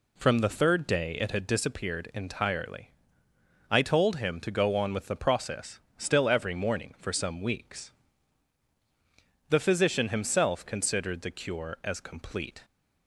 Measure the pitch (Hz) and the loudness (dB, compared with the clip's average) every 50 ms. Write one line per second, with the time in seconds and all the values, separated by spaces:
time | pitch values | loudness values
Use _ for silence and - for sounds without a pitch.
0 | _ _ _ _ - 131 120 117 110 101 - - 147 165 175 175 147 - 104 85 | _ _ _ _ 4 4 4 6 2 0 0 2 2 2 2 0 0 0 0 0
1 | 82 82 82 - 107 101 - 101 95 - 117 107 - - - - - 92 85 82 | 0 -4 -4 -4 -4 -2 -2 -4 0 0 -2 0 0 -4 -4 -4 -6 -6 -6 -6
2 | 85 - - 107 92 90 - - 104 101 92 80 - 50 50 - - _ _ _ | -8 -10 -10 -10 -10 -10 -4 -2 0 0 0 -2 -4 -8 -12 -14 -16 _ _ _
3 | _ _ _ _ _ _ _ _ _ _ _ _ _ _ 107 120 139 - 151 160 | _ _ _ _ _ _ _ _ _ _ _ _ _ _ 4 4 4 4 4 4
4 | 185 214 202 135 117 92 85 85 - 120 101 107 101 104 101 101 101 98 98 95 | 4 4 2 0 -4 -4 -4 -4 -6 -4 0 2 2 4 4 2 0 0 -2 -4
5 | - - 104 - - 139 127 123 - - 76 - - - - - _ _ _ - | -4 -4 -6 0 2 2 2 2 -2 -8 -8 -10 -10 -16 -20 -20 _ _ _ -10
6 | - - 151 143 135 113 120 120 - 98 87 90 95 110 117 120 - - - _ | -2 2 4 4 6 6 4 4 2 -2 -4 -2 0 0 0 -2 -4 -12 -18 _
7 | - 95 87 - - 90 82 87 92 117 110 - - _ - - - - _ _ | -6 -4 -4 -2 -2 -4 -4 -4 -2 -4 -4 -4 -6 _ -16 -16 -16 -16 _ _
8 | _ _ _ _ _ _ _ _ _ _ _ _ _ _ _ _ _ _ _ _ | _ _ _ _ _ _ _ _ _ _ _ _ _ _ _ _ _ _ _ _
9 | _ _ _ _ _ _ _ _ _ _ 156 151 - 190 185 170 185 165 - - | _ _ _ _ _ _ _ _ _ _ 2 4 4 4 4 4 4 4 4 0
10 | 120 104 117 107 104 - - 185 170 104 87 - - - - 104 - - - 98 | 0 0 0 -2 -2 2 2 4 4 2 0 -2 -6 -6 -4 -2 -2 0 0 0
11 | 85 92 90 85 - 92 - - - 104 90 82 80 80 82 _ - 104 90 - | -2 -2 -6 -4 -6 -8 -8 -8 -8 -6 -6 -6 -6 -8 -8 _ -6 -6 -6 -6
12 | _ - - 82 - - - 98 82 - _ - - _ _ _ _ _ _ _ | _ -12 -14 -12 -12 -6 -6 -6 -6 -6 _ -18 -20 _ _ _ _ _ _ _
13 | _ | _